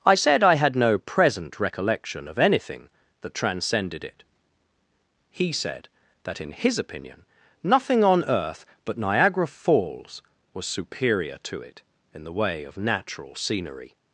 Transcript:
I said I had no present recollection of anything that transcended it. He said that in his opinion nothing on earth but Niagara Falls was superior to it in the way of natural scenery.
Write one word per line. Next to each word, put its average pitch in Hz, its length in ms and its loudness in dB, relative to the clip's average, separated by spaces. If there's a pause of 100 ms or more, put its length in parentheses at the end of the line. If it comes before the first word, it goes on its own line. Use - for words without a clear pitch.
I 196 120 8
said 269 260 4
I 180 140 8
had 143 200 2
no 117 220 4
present 98 640 0
recollection 95 680 -4
of 80 120 -8
anything 120 500 0 (320)
that - 140 -12
transcended 92 680 -4
it. - 220 -16 (1040)
He 180 220 -2
said - 380 -8 (340)
that 87 160 -8
in 73 140 -10
his 240 240 0
opinion 67 480 -12 (360)
nothing 240 400 2
on 185 220 6
earth 85 400 -2 (220)
but 110 100 -4
Niagara 147 500 2
Falls 87 760 -2 (320)
was 92 120 -10
superior 90 800 -2
to 85 160 -8
it - 220 -18 (320)
in 78 100 -14
the 82 80 -10
way 90 320 -2
of 71 140 -14
natural 95 580 -4
scenery. 71 600 -6 (160)